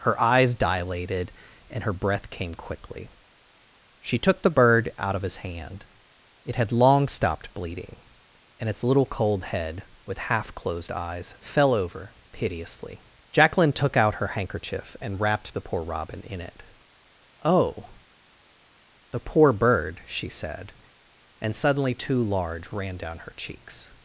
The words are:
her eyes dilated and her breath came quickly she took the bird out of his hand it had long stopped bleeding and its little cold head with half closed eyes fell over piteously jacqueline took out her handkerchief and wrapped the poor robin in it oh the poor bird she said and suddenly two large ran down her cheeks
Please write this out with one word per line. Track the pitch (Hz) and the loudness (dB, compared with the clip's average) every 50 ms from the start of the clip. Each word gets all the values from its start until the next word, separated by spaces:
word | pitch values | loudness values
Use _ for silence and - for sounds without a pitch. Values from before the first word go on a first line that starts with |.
her | - 123 104 - | 0 0 0 2
eyes | 120 117 123 131 131 123 123 | 2 4 6 6 4 4 2
dilated | - - 85 92 92 87 90 90 87 90 92 95 90 90 90 - - - - - - - - | 0 0 0 0 -2 -2 -4 -4 -6 -4 -4 -4 -4 -4 -6 -10 -20 -20 -20 -20 -20 -20 -10
and | - 110 - | -10 -6 -4
her | 113 95 | -4 -4
breath | 92 101 98 101 101 - - | 0 0 0 0 -2 -4 -10
came | - - 92 85 82 | -10 -8 -8 -8 -8
quickly | - - - - - - - - - - - - _ _ _ _ _ _ _ _ _ _ _ _ _ _ _ _ _ | -12 -10 -10 -10 -10 -10 -14 -12 -12 -12 -14 -18 _ _ _ _ _ _ _ _ _ _ _ _ _ _ _ _ _
she | - - - | -4 -2 -2
took | 117 - 185 185 - | 2 4 2 2 4
the | - 190 | 2 4
bird | 151 135 123 117 117 113 113 - - | 6 8 8 8 8 6 4 0 -6
out | - 98 98 98 | -6 -4 -4 -2
of | 95 | -2
his | 98 92 - | -2 -4 -4
hand | - - 92 85 85 78 - - 101 - _ _ _ _ _ _ _ _ _ _ _ _ | -6 -8 -10 -10 -10 -10 -12 -14 -16 -16 _ _ _ _ _ _ _ _ _ _ _ _
it | - 120 | -6 -2
had | - 113 101 | -2 0 0
long | 120 117 123 131 139 143 143 | 4 6 6 6 6 6 4
stopped | 131 - - - 87 78 - - - - | 0 0 0 0 0 0 -2 -8 -12 -10
bleeding | 101 90 85 87 92 - - - - - - - _ _ _ _ _ _ _ _ _ | -8 -8 -8 -8 -10 -12 -12 -16 -20 -20 -20 -20 _ _ _ _ _ _ _ _ _
and | 120 | -4
its | 110 101 - - | -4 -2 0 2
little | 120 135 139 131 | 4 4 4 4
cold | - - - 113 107 104 95 90 | 2 0 0 2 2 2 0 -2
head | - - 90 82 80 82 92 - - - - _ | -4 -4 -4 -4 -6 -8 -10 -14 -16 -20 -18 _
with | - 95 - - - | -10 -8 -8 -2 -2
half | 120 110 104 - - | -2 -2 -2 -6 -14
closed | - - 98 85 85 85 - | -6 -6 -4 -4 -4 -6 -6
eyes | 85 90 87 85 85 87 87 - - - | -6 -6 -6 -6 -8 -10 -10 -12 -16 -16
fell | - - - 147 143 135 123 | -18 -2 2 2 4 4 4
over | 107 92 85 - - 90 104 - - _ _ | 2 0 -2 -6 -14 -16 -16 -20 -20 _ _
piteously | - - 123 95 87 82 82 - - - - - - - - - _ _ _ _ - | -8 -6 -4 -4 -4 -6 -10 -10 -12 -12 -12 -14 -14 -16 -20 -20 _ _ _ _ 4
jacqueline | 147 151 160 - - 170 147 135 | 4 4 6 6 4 4 4 4
took | - 143 135 - | 2 0 2 4
out | 127 110 107 - | 4 4 4 2
her | - 104 | 0 -6
handkerchief | 98 - 107 95 - - - - - - 90 - - - - | -4 -4 -6 -6 -6 -8 -10 -8 -6 -8 -8 -8 -12 -14 -10
and | 135 107 98 95 | -8 -6 -4 -2
wrapped | 104 104 107 107 - - - | 0 0 0 -2 -4 -8 -10
the | 101 | -10
poor | - - - 90 82 | -6 -4 -6 -6 -4
robin | 82 80 80 80 - 85 92 | -4 -6 -6 -6 -8 -10 -14
in | - - 98 90 | -12 -10 -10 -10
it | 85 - - - - - - _ _ _ _ _ _ _ _ _ _ _ _ _ - | -10 -12 -14 -18 -20 -20 -20 _ _ _ _ _ _ _ _ _ _ _ _ _ 0
oh | 151 180 175 117 78 - - - - - - _ _ _ _ _ _ _ _ _ _ _ _ _ _ _ _ _ _ _ _ _ _ | 2 4 4 4 2 -2 -8 -16 -16 -20 -20 _ _ _ _ _ _ _ _ _ _ _ _ _ _ _ _ _ _ _ _ _ _
the | - 120 | -8 -8
poor | - - - 165 156 143 | -8 0 6 6 6 6
bird | 117 101 117 120 120 85 78 80 90 - - | 6 6 4 4 4 4 2 -4 -8 -12 -12
she | - - - - 87 | -8 -8 -6 -6 -6
said | - - - 80 - 85 92 - - - _ _ _ _ _ _ _ _ _ _ _ _ | -6 -6 -6 -6 -8 -10 -12 -16 -18 -20 _ _ _ _ _ _ _ _ _ _ _ _
and | 110 110 107 | -4 -2 0
suddenly | - - 147 143 139 135 131 123 | 2 2 2 4 4 2 0 0
two | - - - 135 123 | -2 -2 0 2 2
large | 117 104 101 95 87 82 82 82 85 - | 2 2 0 0 0 -2 -4 -8 -10 -8
ran | - 104 95 95 92 | -6 -6 -4 -6 -6
down | 90 85 82 82 80 | -8 -8 -10 -10 -10
her | - - - | -14 -14 -10
cheeks | - - - - - - - - - - - - - | -10 -10 -10 -10 -14 -14 -12 -12 -12 -12 -14 -18 -20